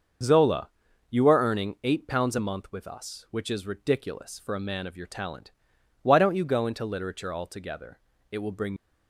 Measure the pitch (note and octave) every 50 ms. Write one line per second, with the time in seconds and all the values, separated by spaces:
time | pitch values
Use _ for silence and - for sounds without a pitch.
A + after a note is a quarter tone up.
0 | _ _ _ _ B2+ A#2+ D3+ D#3+ D#3 B2 F2 C2+ - - _ _ _ _ _ _
1 | _ _ A#2 A#2+ B2+ D3 D#3 C3 B2 A#2 A2 G#2 G2 G#2 - _ - B2 D3 D#3+
2 | - - C3+ B2+ B2+ B2 A#2+ A#2+ G#2+ G2 G2 F#2+ - - - F#2+ - - - A#2
3 | - - - - - _ - A2+ A2 - A#2 G#2 F#2 G2+ G2 - _ - C3+ C3
4 | - F#2+ C2+ G#1 - - - - _ - G#2 G2 G2 G2+ G2 F#2+ F#2+ F2+ F2+ F2
5 | F2 - - - G2+ F2+ D#2 B1+ - - _ _ _ _ _ _ _ _ _ _
6 | _ B2+ C#3 D#3+ F#3+ G3 E3+ F#3 F3+ C3+ C3+ A#2+ A#2 A#2 A#2 - A#2 G#2+ G2+ F#2
7 | F#2+ F#2 F2+ - - F#2 F2 E2+ F2 - - G#2 F2+ F2 D#2 D2 - A#1+ A#1 _
8 | _ _ _ _ _ _ - G#2+ G#2 G#2+ F#2+ F#2+ G#2 G2+ G2 - _ _ _ _
9 | _